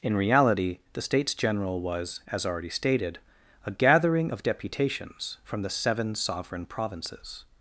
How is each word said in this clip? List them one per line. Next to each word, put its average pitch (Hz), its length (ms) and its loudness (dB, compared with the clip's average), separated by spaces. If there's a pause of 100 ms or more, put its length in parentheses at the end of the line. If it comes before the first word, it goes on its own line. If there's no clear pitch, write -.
In 110 140 0
reality 98 640 4 (140)
the - 80 -6
States 139 340 0
General 101 440 0
was, 87 500 -6
as 101 160 -4
already 85 240 -4
stated, 113 500 -2 (460)
a 107 60 -4
gathering 160 600 4
of 107 140 -6
deputations - 1000 -4
from 107 200 -6
the 98 80 -4
seven 110 440 0
sovereign 90 520 -6
provinces. - 800 -8 (140)